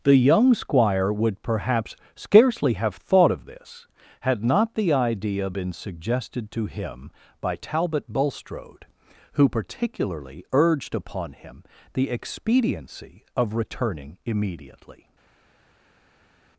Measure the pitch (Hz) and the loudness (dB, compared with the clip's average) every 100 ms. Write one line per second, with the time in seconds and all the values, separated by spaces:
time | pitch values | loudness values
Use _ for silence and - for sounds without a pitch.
0 | 143 139 127 175 254 233 - 131 110 95 | 6 6 6 6 4 2 2 2 2 2
1 | 95 104 113 98 - 110 92 120 110 - | 0 0 -2 -2 -4 -2 0 -2 -4 -16
2 | - - - 208 254 - 139 95 110 - | -20 -20 6 8 8 2 -2 0 -2 -4
3 | _ 190 151 82 67 65 - - _ _ | _ 4 6 2 -6 -18 -18 -20 _ _
4 | - _ 127 117 113 160 220 - 196 139 | -20 _ -2 0 2 2 2 0 0 2
5 | 120 107 104 98 98 95 92 - 107 82 | 0 -2 -2 -2 -2 -4 -4 -6 -10 -8
6 | 87 123 - 127 107 113 104 78 87 60 | -4 -4 -4 -8 -6 -6 -6 -6 -8 -10
7 | 67 _ - _ 92 87 - 156 175 151 | -16 _ -20 _ -6 -6 -4 -4 -2 -4
8 | - 117 143 - - 76 - - - _ | -4 -2 -2 -4 -12 -12 -12 -20 -20 _
9 | _ - _ - 143 117 101 - 233 - | _ -20 _ 2 4 2 -4 -6 -6 -2
10 | 113 80 67 73 - 131 170 156 - 107 | -4 -4 -10 -14 -2 2 2 0 -4 -8
11 | - 98 82 71 67 65 - - - - | -6 -8 -8 -10 -18 -18 -20 -20 -8 -4
12 | 127 120 - - - 247 214 87 - - | -2 -4 -8 -6 0 2 2 -4 -8 -16
13 | 78 87 _ - 113 110 107 - 120 80 | -18 -20 _ -2 -2 -2 -4 -4 -4 -4
14 | 69 87 - 107 104 85 - - - - | -10 -10 -4 -2 -2 -6 -14 -20 -20 -20
15 | _ _ _ _ _ _ _ _ _ _ | _ _ _ _ _ _ _ _ _ _
16 | _ _ _ _ _ | _ _ _ _ _